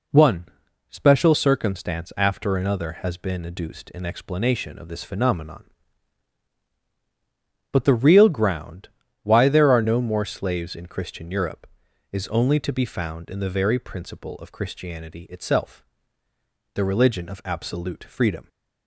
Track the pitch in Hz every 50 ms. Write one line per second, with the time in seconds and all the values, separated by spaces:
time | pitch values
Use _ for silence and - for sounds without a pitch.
0 | _ _ - 143 156 131 98 82 82 - _ _ _ _ _ _ _ _ - -
1 | - 147 139 - - 170 151 - - 139 135 - - 104 95 - - 95 82 85
2 | 85 - - - 98 98 95 - - 101 95 92 92 98 101 90 85 80 80 -
3 | - 90 87 - - 95 92 90 82 85 87 87 85 78 - - - - - 90
4 | 90 85 - - - - 90 92 110 127 123 - - 78 78 78 80 82 85 -
5 | - - 95 98 123 131 104 85 78 78 78 - _ _ _ _ _ _ _ _
6 | _ _ _ _ _ _ _ _ _ _ _ _ _ _ _ _ _ _ _ _
7 | _ _ _ _ _ _ _ _ _ _ _ _ _ _ - 135 - - 127 113
8 | 120 147 180 196 214 214 147 117 110 98 85 76 80 82 82 95 - - _ _
9 | _ _ _ _ _ 104 107 117 131 139 139 156 151 139 127 117 110 110 113 123
10 | 123 113 107 107 104 - - - - 95 90 87 85 82 - - 90 87 - -
11 | 87 - - - 85 85 90 98 90 80 - _ - - - _ _ _ _ _
12 | _ _ - 98 92 - 104 113 123 131 147 151 - - 131 131 127 - - 92
13 | 85 80 80 82 82 - - 98 98 95 90 98 95 101 120 127 _ - - 95
14 | 85 - - - - - - - 87 - - - 101 92 - - - 90 82 80
15 | 80 82 - 87 85 - 90 - - - 143 - - - - _ _ _ _ _
16 | _ _ _ _ _ _ _ _ _ _ _ _ _ _ _ - 98 95 98 110
17 | 127 127 110 92 85 85 95 - _ 95 87 85 - - - 90 87 90 85 -
18 | - - - - 123 107 85 80 - _ _ _ _ _ _ _ _